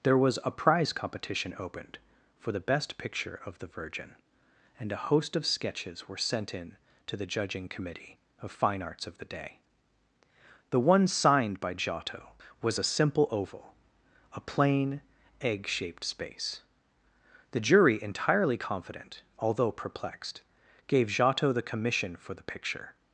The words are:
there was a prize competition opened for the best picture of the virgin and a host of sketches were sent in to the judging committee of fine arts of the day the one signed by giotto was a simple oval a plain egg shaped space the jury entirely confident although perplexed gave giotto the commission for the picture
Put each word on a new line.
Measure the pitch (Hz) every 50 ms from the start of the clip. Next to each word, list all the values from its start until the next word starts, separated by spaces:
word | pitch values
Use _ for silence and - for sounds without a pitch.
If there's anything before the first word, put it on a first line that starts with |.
| -
there | 135 135
was | 131 131 131 117 - -
a | 127
prize | - - - 160 156 175 160 - -
competition | - - 95 - 98 - - 101 - - 92 - -
opened | 95 87 - 82 - - - - _ _ _ _ _ _ _ _
for | - 117
the | 101 95 -
best | - 131 151 - - -
picture | - - 110 - - - - 87 - -
of | 101 - -
the | 95
virgin | 90 - 90 80 78 - - - - - _ _ _ _ _ _ _ _ _ _ _ _ -
and | 117 104
a | 101 - - -
host | 147 151 156 - -
of | 165 147
sketches | - - - - 104 - - - 95 85 - -
were | - 95
sent | - - - - 113 104 - -
in | 92 85 87 101 _ _ _ _ _ _
to | - -
the | 101 101
judging | 92 - 113 101 95 - 95 95 92
committee | - - 95 87 82 - - - - _ _ _ _ _
of | - 101
fine | - - - 104 101 95
arts | 90 82 82 - -
of | - - -
the | -
day | - - 82 76 - - _ _ _ _ _ _ _ _ _ _ _ _ _ _ _ _ _ - - - _ _ _
the | - 127
one | 120 156 185 196 190
signed | 180 - - - 151 143 139 120 107 98 -
by | - 90 95
giotto | 92 - 98 85 82 - - - - - - - - - - - _ -
was | 113 110 -
a | 101
simple | - - - 156 147 - 156 147 -
oval | 117 104 95 - - - - - _ _ _ _ _ _ _ _ _ _ _ _
a | - -
plain | - - - - 143 143 139 139 139 139 139 143 _ _ _ _ _ _ _ _
egg | - 123 107 98 98 -
shaped | - - 95 85 85 - -
space | - - - - 73 - - - - - - _ _ _ _ _ _ _ _ _ _ _ _ _ _ - - _ _
the | - 120
jury | 110 110 165 208 185 139 107 107
entirely | - 104 101 - - - 170 208 196 147 120
confident | - - - 104 92 - - - - - - - - _ _ _ -
although | 113 110 107 117 123 110
perplexed | - - - 98 _ - - 90 - - - - - - _ _ _ _ _ _ _ _ _ -
gave | 143 131 120 104
giotto | 101 - 123 131 135 - 156 139
the | 123 120 - -
commission | - 110 110 120 - - - 92 85
for | - - - 95
the | - -
picture | - - - - - - - - - - _ _ _